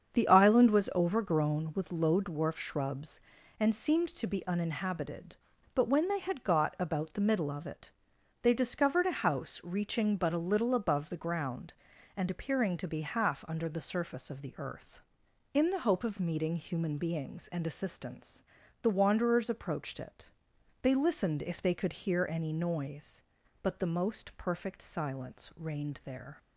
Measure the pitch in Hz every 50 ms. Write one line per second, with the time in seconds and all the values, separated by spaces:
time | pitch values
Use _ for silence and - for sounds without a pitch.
0 | _ _ - - 220 - 185 190 196 208 220 240 247 226 208 208 196 - - 180
1 | 175 170 190 226 208 - 170 156 151 151 151 151 160 160 151 196 180 - 175 160
2 | 165 156 165 196 190 185 160 147 160 156 160 - - - - 147 135 135 139 135
3 | 151 - - - _ - - - - - _ - 214 226 214 - - - 311 330
4 | 349 339 - - - 180 196 196 - - 175 170 170 165 151 135 190 185 185 160
5 | 139 - 127 - - - - _ _ _ _ _ _ _ _ 262 233 - 269 294
6 | 330 381 403 392 - 381 370 254 _ - 175 156 151 - - - 185 156 165 147
7 | 156 - - - 202 214 220 190 156 143 143 147 170 165 - _ - - _ _
8 | _ _ _ _ _ _ _ _ - 240 240 247 254 247 - - 294 277 277 349
9 | 359 370 311 - - 180 143 131 - - - - - 175 175 202 208 - - 233
10 | 214 214 208 175 180 165 170 170 170 180 202 208 233 240 254 240 190 - 151 143
11 | 151 - 175 160 - 165 170 165 147 131 120 - - 165 - _ _ - - -
12 | - - _ 208 185 180 - - - - 269 262 240 190 180 160 - 160 160 156
13 | 156 - - 226 214 170 139 - - - 160 165 165 160 151 165 - - - 185
14 | - - - 160 - - 139 139 139 131 - - 143 131 - - - - - -
15 | _ _ _ _ _ _ _ _ _ _ _ 277 311 349 392 349 254 233 185 -
16 | - 226 202 - 180 170 160 156 156 156 170 165 - - 180 165 165 156 147 147
17 | 175 165 170 151 135 - - 180 - - - 175 160 165 - - 202 175 - -
18 | - 127 - - - - - - _ _ _ - - - _ _ - 233 190 190
19 | 196 202 208 220 240 233 233 240 220 - 226 - - - 151 143 - - - -
20 | - - _ - - - _ _ _ _ _ _ _ _ _ _ - 254 269 269
21 | 285 349 - - - 170 151 143 - - 175 - - 180 180 - - 175 - -
22 | - 202 175 180 165 - 160 165 160 156 156 160 170 175 170 151 143 135 143 143
23 | - - - - _ _ _ _ _ _ _ _ - - - _ 190 170 165 175
24 | 180 214 226 - - - - - - 180 175 - - 190 - - - - - 175
25 | 156 143 135 135 127 127 - - - - - - 160 160 151 147 147 147 139 -
26 | - 143 131 123 - 131 139 - _ _ _